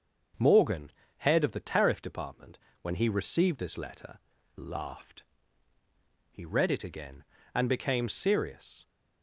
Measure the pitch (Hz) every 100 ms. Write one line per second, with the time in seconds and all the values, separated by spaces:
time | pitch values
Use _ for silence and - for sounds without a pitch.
0 | _ _ _ - 123 208 139 82 73 _
1 | _ _ 139 165 143 101 - 202 202 104
2 | 90 - 71 - 69 - _ _ 87 90
3 | 117 101 - - 185 147 90 - 69 -
4 | - - _ _ _ - 78 82 73 69
5 | - - _ _ _ _ _ _ _ _
6 | _ _ _ - 82 110 180 151 95 80
7 | 71 69 - _ - 123 123 127 135 127
8 | 120 - 190 202 82 60 - - - _
9 | _ _